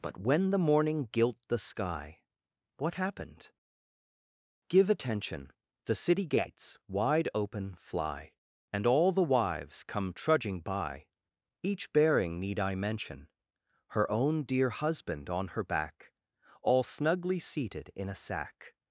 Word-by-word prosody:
But - - -8
when 145 - +3
the 190 -3 +3
morning 150 -3 +3
gilt 115 0 +2
the 120 - 0
sky. 85 -8 -5 0.5
What 160 +5 -2
happened? 190 +1 -6 1.2
Give 190 +3 +6
attention: 110 - -1 0.3
The - - +2
city 180 +3 +3
gates 155 - -1
wide 145 +12 +2
open 100 -2 -3
fly, 85 - -6 0.4
And 100 +3 0
all 155 +10 +6
the 180 -5 +2
wives 105 -11 +1
come 95 -3 -4
trudging 110 - +1
by, 80 -7 -5 0.6
Each 195 +1 -3
bearing 150 - +4
need 100 +2 -3
I 95 -1 0
mention? 95 -8 -5 0.6
Her 105 - +1
own 145 +9 +1
dear 130 -1 +2
husband 150 - -3
on 90 +1 -2
her - - -3
back, - - -4 0.5
All 130 0 +5
snugly 175 +7 +1
seated 145 - -3
in 100 0 -6
a 100 - -7
sack! - - -3
120 Hz, 135 wpm, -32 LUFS, 95-155 Hz, 1.2 s, Give